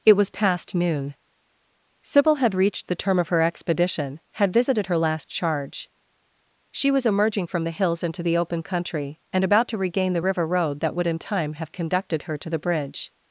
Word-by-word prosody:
It 215 - +10
was 205 -1 +2
past 190 -4 0
noon: 160 -6 -1 0.9
Sybil 300 +1 +4
had 235 -7 +2
reached 190 +1 +1
the 180 - -1
term 190 +1 +1
of 175 - +1
her 170 -1 +2
expedition, 165 -3 0
had 200 -2 +2
visited 235 -2 +2
her 175 -3 +1
last 160 -2 -1
charge; 155 -5 -3 0.8
she 275 - +1
was 270 -2 +2
emerging 205 -4 +2
from 170 -2 -2
the 165 - -3
hills 170 -1 0
into 170 +1 -3
the 170 0 +1
open 170 -1 -1
country, 160 -5 -4
and 185 0 +2
about 210 +5 +4
to 220 - -3
regain 185 0 0
the 170 -1 0
river 185 -2 0
road 160 -5 0
that 160 -1 -1
would 175 0 -1
in 165 -1 0
time 165 -4 -3
have 160 0 -8
conducted 170 -2 -2
her 155 - -2
to 165 +3 -9
the 160 - -1
bridge. 155 -4 -3
175 Hz, 200 wpm, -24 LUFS, 165-195 Hz, 0.9 s, It